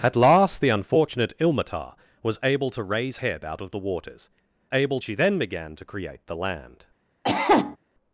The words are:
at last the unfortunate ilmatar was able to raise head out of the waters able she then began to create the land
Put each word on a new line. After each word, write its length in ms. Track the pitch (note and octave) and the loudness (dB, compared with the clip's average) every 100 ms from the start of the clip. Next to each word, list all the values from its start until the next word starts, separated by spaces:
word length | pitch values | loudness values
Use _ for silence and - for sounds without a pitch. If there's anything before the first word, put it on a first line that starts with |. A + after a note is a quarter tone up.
at 120 | B2+ | 2
last 460 | A#2+ B2+ F3 G3 - | 6 6 8 6 2
the 80 | C#3 | 2
unfortunate 640 | G#2+ G2 - D3+ B2 A2+ - | 0 2 2 2 0 -2 0
ilmatar 580 | E3 B2+ - E2+ B1+ - _ _ | 0 0 -2 -8 -10 -18 _ _
was 160 | A2+ G#2+ | -4 -2
able 280 | C3+ C#3 C3+ | 0 0 -2
to 120 | B2 | -4
raise 340 | F#2+ G#2+ C3 A#2+ | -4 -2 -2 -4
head 280 | B2 D#2+ | -4 -4
out 180 | D#2 D#2+ | -8 -8
of 100 | F#2+ | -8
the 80 | G#2 | -6
waters 500 | G2 F2 - B1+ - _ _ _ _ | -4 -4 -6 -18 -20 _ _ _ _
able 280 | C3 C3+ C3 | -2 0 -2
she 120 | - | -4
then 240 | G#2 F3+ G3 | 0 2 2
began 360 | G#2 F2 D#2 | -2 -6 -10
to 100 | D#2 | -14
create 400 | - G2+ E2 C2+ - | -12 -10 -10 -12 -10
the 100 | E2 | -4
land 480 | F#2+ E2 B1 - _ _ _ _ - - - D#4+ - - _ _ _ | -4 -4 -10 -20 _ _ _ _ -4 -2 2 2 2 -12 _ _ _